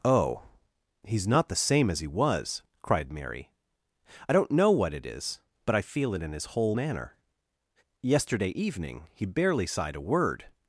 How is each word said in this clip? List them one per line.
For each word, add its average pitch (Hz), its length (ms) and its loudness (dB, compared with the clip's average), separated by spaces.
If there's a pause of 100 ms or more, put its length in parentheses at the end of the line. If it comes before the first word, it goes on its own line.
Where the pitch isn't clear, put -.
"Oh, 95 400 2 (600)
he's 101 240 -2
not 139 220 4
the - 60 -6
same 135 360 4
as 76 80 -2
he 78 80 -6
was!" 92 560 -2 (180)
cried 76 300 0
Mary, 64 400 -10 (760)
"I 135 40 4
don't 185 180 4
know 185 200 6
what 98 220 2
it 71 120 -8
is, - 360 -8 (240)
but 110 100 2
I 104 60 4
feel 127 340 -2
it 85 80 -2
in 78 80 -4
his 76 240 -10
whole 110 220 2
manner. 120 440 -4 (880)
Yesterday 123 460 2
evening 85 680 -6
he 110 100 -4
barely 139 440 0
sighed 76 260 -4
a 71 60 -8
word." 104 460 -2 (220)